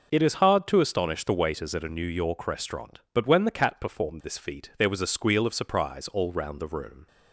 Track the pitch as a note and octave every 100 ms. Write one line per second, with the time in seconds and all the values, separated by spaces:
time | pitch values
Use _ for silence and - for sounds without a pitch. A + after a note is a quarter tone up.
0 | _ D#3 D#3 - F#3+ G3 F#3+ G3+ D3+ -
1 | E2+ E2 - F#2 D#2+ D#2 D#2 E2+ D#2+ E2
2 | F2 E2+ E2+ E2 - D#2 - C#2+ - -
3 | _ A#2+ A#2 F3 A3 - C3 - - -
4 | D2+ D#2+ D2 - - C#2+ - _ G#2 F#2+
5 | F#2 - A2 G#2 A2+ - - F#2+ D2 C2+
6 | - G2+ F2+ F2 D2 D2 D#2 D2+ A#1+ C2
7 | - _ _